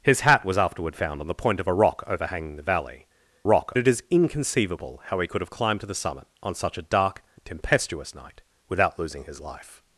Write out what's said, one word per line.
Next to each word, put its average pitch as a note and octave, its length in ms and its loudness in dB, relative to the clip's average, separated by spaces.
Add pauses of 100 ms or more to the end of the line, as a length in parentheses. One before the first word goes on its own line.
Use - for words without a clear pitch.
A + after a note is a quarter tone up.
His C3+ 200 4
hat C#3 260 4
was F#2+ 120 0
afterward E2+ 380 0
found D2+ 260 -6
on D2 60 -8
the F2 80 -4
point G#2 240 0
of F#2+ 80 -4
a F#2 60 0
rock F2+ 340 4
overhanging E2 480 -6
the D2+ 80 -16
valley; D2 440 -4 (360)
rock G2+ 340 4
it B2 100 4
is B2 220 4
inconceivable A#2 1000 0
how F#2+ 100 -2
he F2 80 0
could - 160 -4
have - 80 -8
climbed G#2+ 300 0
to G#2 60 -12
the G2 60 -8
summit C#2+ 340 -6 (140)
on F#2+ 140 -4
such - 240 -4
a E2 100 -14
dark, F#2+ 340 2 (220)
tempestuous - 720 -2
night - 260 -20 (280)
without F#2 300 0
losing D2 260 -6
his D2 140 -14
life. - 440 -14 (160)